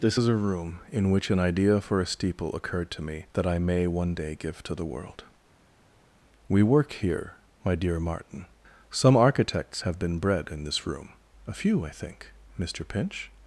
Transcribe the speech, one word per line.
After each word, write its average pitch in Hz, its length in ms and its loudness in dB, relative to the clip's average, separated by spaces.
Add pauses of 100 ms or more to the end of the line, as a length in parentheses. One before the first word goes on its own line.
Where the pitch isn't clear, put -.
This 110 160 2
is 120 140 2
a 117 80 4
room 87 420 -2 (140)
in 98 180 2
which 98 180 2
an 92 120 2
idea 95 400 4
for 98 180 -2
a 90 80 0
steeple - 480 -4
occurred 85 380 -6
to 80 100 -10
me 78 300 -10
that 90 160 0
I 87 100 0
may 90 300 2
one 87 260 -2
day 78 220 -6
give - 260 -8
to - 120 -8
the 85 100 -6
world. 82 400 -10 (1200)
We 98 160 6
work 139 300 4
here, - 420 -4 (280)
my 92 120 2
dear 85 240 0
Martin. 82 460 -8 (440)
Some 131 260 6
architects 113 680 2
have 87 180 -2
been 85 180 0
bred 90 320 0
in 76 140 -8
this - 240 -4
room; 73 240 -8 (340)
a 107 80 -8
few, 190 320 0
I 73 60 -8
think, - 420 -14 (240)
Mister 82 260 -6
Pinch? - 500 -6 (140)